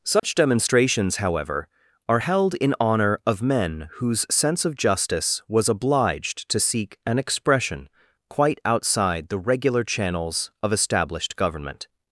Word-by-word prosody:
Such 220 Hz, +2 st, +1 dB
demonstrations, 125 Hz, -, +3 dB
however, 85 Hz, -7 st, -3 dB, 0.4 s
are 115 Hz, +1 st, +4 dB
held 190 Hz, +6 st, +1 dB
in 140 Hz, -4 st, +1 dB
honor 110 Hz, -2 st, +2 dB
of 115 Hz, -3 st, 0 dB
men 90 Hz, -, -2 dB
whose 120 Hz, -3 st, -1 dB
sense 155 Hz, +4 st, +3 dB
of 165 Hz, -5 st, -3 dB
justice 95 Hz, -7 st, 0 dB
was 110 Hz, +1 st, +2 dB
obliged 115 Hz, -, -1 dB
to -, -, +1 dB
seek 110 Hz, -4 st, 0 dB
an 115 Hz, +2 st, 0 dB
expression 130 Hz, -, 0 dB, 0.4 s
quite 145 Hz, 0 st, +1 dB
outside 95 Hz, -7 st, +1 dB
the 100 Hz, -2 st, -4 dB
regular 125 Hz, +3 st, 0 dB
channels 85 Hz, -6 st, -3 dB
of -, -, -2 dB
established -, -, 0 dB
government. 75 Hz, -5 st, -5 dB
115 Hz, 135 wpm, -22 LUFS, 95-135 Hz, 0.4 s, are